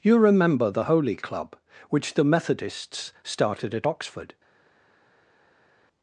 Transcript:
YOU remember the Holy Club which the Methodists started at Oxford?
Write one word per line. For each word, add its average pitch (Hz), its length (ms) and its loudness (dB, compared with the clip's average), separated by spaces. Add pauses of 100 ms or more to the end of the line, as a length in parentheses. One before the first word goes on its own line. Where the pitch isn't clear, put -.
YOU 226 140 6
remember 170 540 4
the 110 140 -2
Holy 147 340 0
Club - 400 -12 (320)
which - 260 -4
the 156 80 0
Methodists - 880 -4 (120)
started 107 500 -4
at 113 120 -4
Oxford? - 480 -8 (1700)